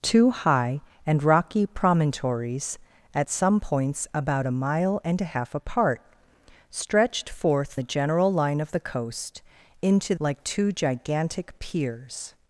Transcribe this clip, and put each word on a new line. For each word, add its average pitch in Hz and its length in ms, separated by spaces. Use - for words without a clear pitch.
Two 233 300
high 135 500
and 151 180
rocky 165 420
promontories, 135 1120
at 143 160
some 202 300
points 139 540
about 135 340
a 127 40
mile 151 520
and 175 180
a 190 40
half 123 280
apart, 156 480
stretched - 580
forth 143 460
the 135 80
general 160 500
line 147 280
of 151 120
the 165 80
coast - 600
into 190 400
like 147 240
two 202 280
gigantic 156 840
piers. 127 800